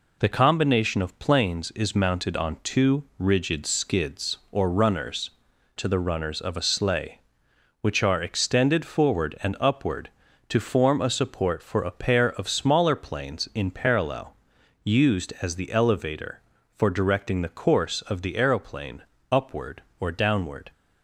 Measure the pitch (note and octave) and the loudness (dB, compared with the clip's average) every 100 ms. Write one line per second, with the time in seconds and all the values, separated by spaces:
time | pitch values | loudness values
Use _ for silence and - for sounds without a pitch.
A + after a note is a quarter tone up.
0 | _ _ G#2 - C3 E3 D3 A#2+ A2 G2+ | _ _ -2 4 4 4 4 4 2 0
1 | F#2 _ - C#3+ G2 E2+ E2 - G#2+ G2+ | -2 _ 2 4 2 -2 -8 -4 0 2
2 | F#2 F2+ - E2 D#2+ D#2 - - C3+ C#3 | 2 0 -2 -2 -4 -4 -2 2 4 2
3 | - - F#2+ G2 E2 D#2+ - - - G2 | -4 -2 2 2 0 -4 -2 -4 0 0
4 | D2 C#2+ - - _ G2+ F#2 F2+ A2 F2 | -2 -6 -8 -8 _ -2 0 4 2 2
5 | B1 - - _ _ _ _ - G#2 F#2 | -4 -8 -10 _ _ _ _ -8 -2 0
6 | F2 D#2+ D#2 D#2 F#2 F2 - - G2+ E2 | 0 -2 -4 -6 -6 -4 -4 0 0 0
7 | C#2+ - _ _ _ _ _ _ A2 - | -4 -16 _ _ _ _ _ _ -2 2
8 | G#2 F2+ E2+ - - B2+ C3+ D#3+ D3+ - | 2 0 -2 -4 0 2 4 2 -2 0
9 | D3 F2+ D#2 - G2 - C3 - F2 C#2 | 2 2 -2 -4 -6 0 -2 0 -6 -6
10 | - _ _ _ _ A#2 - B2+ C3 C#3 | -10 _ _ _ _ -2 0 2 4 2
11 | B2 - B2+ - F#2 E2 - G#2+ F2+ - | -2 -2 -4 -2 -2 -2 -4 -4 -4 -6
12 | - A#2+ A#2+ - G2 - C3+ D#3 E3+ C3+ | 0 2 2 -2 -6 -2 2 2 2 -2
13 | - - - C#3+ - A2 F#2+ - C3 A#2 | -6 -10 -8 -8 -8 -4 -4 -2 0 0
14 | D#2 B1 - _ _ _ _ _ - A2+ | 0 -6 -12 _ _ _ _ _ 0 4
15 | D3 F#2+ - - F2+ E2+ F2+ A2+ A#2 G2 | 4 2 -4 -8 -6 -6 -2 2 2 2
16 | D#2 D#2 - - _ _ _ _ G#2+ F#2 | -2 -8 -10 -14 _ _ _ _ 0 2
17 | F#2+ G2 - F#2 E2+ - - B2+ E2 - | 2 2 0 -2 -2 -2 2 2 2 -6
18 | - F#2+ F#2 A2 C3+ A#2 - C#2 C#2 B1 | -6 -6 -4 0 0 0 -4 -12 -12 -14
19 | - _ _ - - D2+ C2 C#2 _ _ | -20 _ _ -2 -2 -10 -10 -14 _ _
20 | F2+ E2+ G#2+ G#2 E2 C#2 - _ _ _ | -6 0 0 0 -2 -8 -18 _ _ _